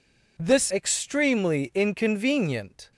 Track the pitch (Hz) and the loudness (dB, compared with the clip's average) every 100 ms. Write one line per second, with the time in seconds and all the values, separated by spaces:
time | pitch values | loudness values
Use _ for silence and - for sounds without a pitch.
0 | _ _ _ - 165 269 - 190 - - | _ _ _ -10 2 2 2 -2 -2 -4
1 | - 285 285 233 185 151 139 196 208 202 | -4 0 2 2 0 0 -2 0 -2 0
2 | 226 208 247 285 170 120 98 - - | -2 0 0 0 0 -2 -8 -18 -20